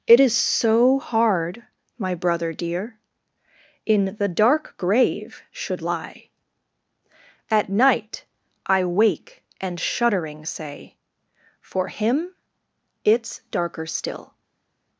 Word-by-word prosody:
It 235 +2 +10
is 260 -4 +5
so 235 +3 +4
hard 225 -5 0 0.4
my 185 -4 -2
brother 170 -1 -1
dear 180 +8 -4 0.9
In 205 -2 +1
the 205 - +1
dark 230 - +2
grave 205 +8 0
should - - -5
lie! - - -5 1.2
"At 215 -2 +2
night 220 +1 +2 0.4
I 190 -1 +2
wake 190 0 0 0.2
and 180 -2 -4
shuddering 170 -10 -1
say, 150 -2 -8 0.7
For 185 0 -3
him 280 - -1 0.7
it's 225 +2 +1
darker 170 -2 -3
still. - - -6
205 Hz, 100 wpm, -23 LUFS, 175-235 Hz, 1.2 s, It